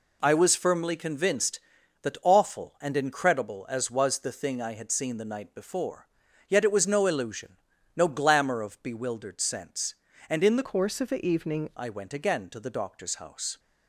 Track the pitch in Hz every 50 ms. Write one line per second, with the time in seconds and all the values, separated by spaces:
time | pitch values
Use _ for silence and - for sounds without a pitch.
0 | _ _ _ _ - 143 156 156 180 175 - - - 180 180 170 165 170 170 156
1 | - 160 151 135 165 196 156 113 - - - - _ _ _ _ _ _ _ _
2 | - 143 - - - 180 185 208 190 - - - 87 - _ _ - 143 135 143
3 | 135 135 - - - 180 160 131 117 107 104 98 98 - 131 131 113 - 117 131
4 | 139 135 127 - - 131 117 - - 139 131 123 117 113 113 104 113 - - -
5 | 139 127 120 110 110 107 107 104 104 - _ 113 - - - 185 156 110 - -
6 | - _ _ _ _ _ _ _ _ _ 185 202 208 208 202 202 - 196 202 208
7 | 196 185 160 139 123 110 101 - - - _ _ _ _ _ _ _ _ _ -
8 | 175 175 127 139 143 151 151 147 139 135 127 113 107 101 - _ - 127 117 110
9 | 123 123 117 110 107 101 - - - - - 101 87 - _ - - - - _
10 | _ _ _ - - - 160 160 180 208 226 254 262 - - 190 185 208 - -
11 | 269 - 269 - - 180 170 160 - 165 151 156 151 - _ - 123 120 98 104
12 | 98 98 - 147 151 202 175 123 95 87 - 117 107 127 110 120 101 90 _ -
13 | 90 87 - - 85 76 - - - - - _ _ _ _ _ _